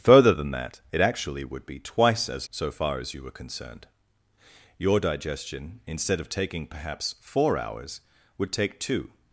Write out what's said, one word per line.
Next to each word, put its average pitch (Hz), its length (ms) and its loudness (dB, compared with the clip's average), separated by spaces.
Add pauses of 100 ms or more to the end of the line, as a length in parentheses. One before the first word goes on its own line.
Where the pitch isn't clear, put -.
Further 120 300 10
than 73 180 -2
that, 62 300 -8 (100)
it 82 100 0
actually 78 420 0
would 65 220 -10
be 67 140 -12
twice 113 500 2
as 65 200 -8
so 76 220 -6
far 71 280 -2
as 64 140 -10
you 65 100 -12
were 65 80 -12
concerned. 60 560 -14 (920)
Your 98 240 4
digestion, 73 840 -6
instead 82 360 -2
of 76 80 -10
taking 90 360 -4
perhaps 76 560 -10
four 135 360 0
hours, 57 440 -10 (360)
would 95 160 -4
take 101 260 -2
two. - 320 -4 (220)